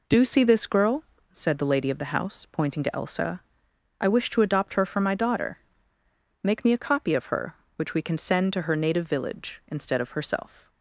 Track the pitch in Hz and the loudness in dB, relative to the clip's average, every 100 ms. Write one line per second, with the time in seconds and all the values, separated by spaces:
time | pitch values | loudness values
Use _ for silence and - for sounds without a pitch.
0 | _ 226 254 277 233 226 - 196 208 277 | _ 4 6 4 6 4 4 2 2 0
1 | _ _ _ - - 143 143 139 135 135 | _ _ _ -6 -4 0 0 2 0 -4
2 | 139 147 196 - - - 147 151 139 139 | -2 -2 -4 -10 -10 -2 -2 -2 -4 -4
3 | - - 165 180 _ _ _ _ _ _ | -6 -4 -4 -6 _ _ _ _ _ _
4 | 196 233 - - 208 190 196 - 190 202 | 0 2 0 0 2 2 0 0 0 0
5 | 196 196 233 240 - - _ _ _ _ | 0 0 -2 -2 -4 -10 _ _ _ _
6 | _ _ _ _ 190 214 233 240 - 285 | _ _ _ _ -2 2 2 0 0 -2
7 | - 139 - - 60 - _ - 156 165 | 2 -2 0 -4 -4 -14 _ -8 -4 -2
8 | - 165 - 185 190 185 160 156 156 170 | -2 -4 0 0 2 -2 -2 0 0 0
9 | 165 139 127 - - - _ 151 - 127 | -2 -2 -4 -8 -14 -18 _ -10 -4 -4
10 | 123 151 - - - - _ _ | -2 -4 -4 -4 -6 -20 _ _